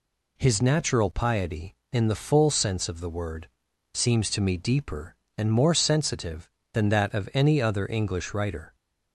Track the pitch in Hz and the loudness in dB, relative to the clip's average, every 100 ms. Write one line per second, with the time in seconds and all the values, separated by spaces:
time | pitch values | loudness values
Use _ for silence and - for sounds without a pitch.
0 | _ _ _ _ 135 107 123 156 - 123 | _ _ _ _ 0 2 2 2 0 0
1 | 101 - 117 113 87 82 85 _ _ 127 | 0 0 -2 -2 -4 -6 -12 _ _ 0
2 | 110 101 - 147 151 - 113 92 - 85 | 0 0 2 2 4 2 -2 -4 -6 -8
3 | 87 85 82 80 80 _ _ _ _ - | -8 -6 -8 -10 -14 _ _ _ _ -2
4 | 123 117 101 - 95 90 - 139 - 73 | 2 2 2 0 0 0 0 -2 -2 -10
5 | 78 _ _ - 110 110 151 156 - 156 | -10 _ _ -4 2 4 4 2 2 0
6 | 143 - 90 80 - _ _ 113 104 104 | 0 -6 -8 -10 -14 _ _ 0 2 2
7 | 101 107 98 139 143 151 113 101 95 110 | 2 -2 -2 2 4 4 2 0 -2 -2
8 | 104 90 - 104 104 82 82 _ _ _ | -2 -4 -4 -4 -4 -6 -14 _ _ _
9 | _ | _